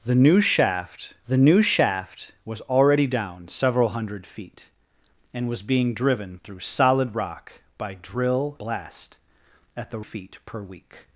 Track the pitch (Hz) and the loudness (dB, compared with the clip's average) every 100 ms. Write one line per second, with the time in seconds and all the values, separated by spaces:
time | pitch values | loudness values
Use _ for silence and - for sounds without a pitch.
0 | 113 123 139 196 202 - 113 90 90 - | 2 6 6 6 4 2 2 0 -6 -16
1 | - - - 131 139 185 208 - 120 95 | -20 -20 -2 4 6 6 4 2 2 0
2 | - - - _ - 110 - 127 143 147 | -6 -18 -20 _ -12 -12 0 4 4 4
3 | 139 120 95 87 87 - 135 120 117 107 | 2 -2 -4 -10 -10 -2 0 2 0 0
4 | 107 104 - - 90 - - _ _ _ | -6 -8 -12 -14 -14 -16 -20 _ _ _
5 | _ _ _ 123 120 117 104 131 123 110 | _ _ _ -6 -4 -4 0 0 0 0
6 | 131 117 95 92 - 95 - - 131 135 | 0 0 -4 -12 -16 -12 -8 2 2 4
7 | 127 107 92 82 - - _ - 104 95 | 0 -4 -6 -8 -18 -20 _ -10 -10 -10
8 | 90 104 127 127 147 147 107 107 78 - | -10 -4 -2 0 -4 -8 -8 -8 -8 -16
9 | - - _ _ _ _ _ - 107 113 | -18 -20 _ _ _ _ _ -12 -10 -10
10 | 107 104 92 - - 110 98 92 _ - | -10 -12 -12 -20 -14 -12 -12 -16 _ -20
11 | _ | _